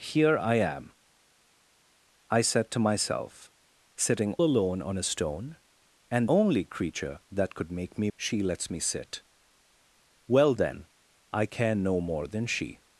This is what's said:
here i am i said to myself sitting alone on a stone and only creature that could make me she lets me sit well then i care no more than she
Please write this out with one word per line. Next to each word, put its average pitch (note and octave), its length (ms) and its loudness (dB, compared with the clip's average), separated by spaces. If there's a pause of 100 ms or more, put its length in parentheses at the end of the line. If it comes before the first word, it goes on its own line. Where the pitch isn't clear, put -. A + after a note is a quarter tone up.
here D#3 340 4
i A2+ 200 2
am D2 380 0 (1300)
i A#2 140 4
said - 300 0
to B2 80 0
myself - 720 -2 (440)
sitting G#2+ 460 0
alone G2 400 2
on F#2+ 160 -4
a F2+ 60 -4
stone F2+ 540 -4 (520)
and A#2+ 200 0
only E3+ 340 4
creature D2+ 560 -6 (100)
that F#2+ 240 -2
could E2 160 -8
make F2+ 280 -6
me G#2 180 0
she - 260 -4
lets F2+ 300 -2
me F2 80 -6
sit - 420 -6 (1080)
well C3+ 260 6
then E2 300 -2 (480)
i G#2+ 120 2
care A2 300 0
no F#2+ 240 2
more D#2+ 280 -2
than G#2+ 200 -4
she - 340 -6 (180)